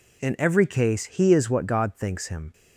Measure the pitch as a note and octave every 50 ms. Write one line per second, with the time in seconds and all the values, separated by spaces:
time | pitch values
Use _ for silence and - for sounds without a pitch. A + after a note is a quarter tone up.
0 | _ _ _ _ - C3 B2+ - D3 E3+ E3 G3+ G3 - - C3 B2 A2+ A2 G#2+
1 | - - - - F#3 F#3+ F3+ D#3+ A#2+ A2+ B2 A#2+ - G2+ A#2+ A2 A2+ G#2 - _
2 | G#2+ G2+ F#2 F2+ - - F2+ E2 D#2 D#2+ _ _ _ _ _